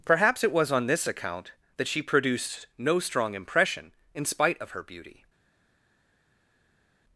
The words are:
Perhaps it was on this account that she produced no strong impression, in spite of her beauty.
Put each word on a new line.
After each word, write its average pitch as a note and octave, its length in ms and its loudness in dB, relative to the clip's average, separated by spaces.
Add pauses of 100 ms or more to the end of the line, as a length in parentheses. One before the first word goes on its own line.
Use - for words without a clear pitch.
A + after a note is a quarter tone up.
Perhaps G3+ 380 4
it G#3+ 80 2
was D#3 200 4
on B2 160 2
this D3+ 180 0
account F2+ 460 -6 (260)
that C3 120 -2
she D3+ 140 -4
produced C3 640 0 (100)
no D3+ 220 0
strong A2 360 -2
impression, G2 580 -2 (220)
in D3 100 -6
spite D#3 340 0
of - 120 -12
her F2+ 120 -10
beauty. - 420 -18 (1900)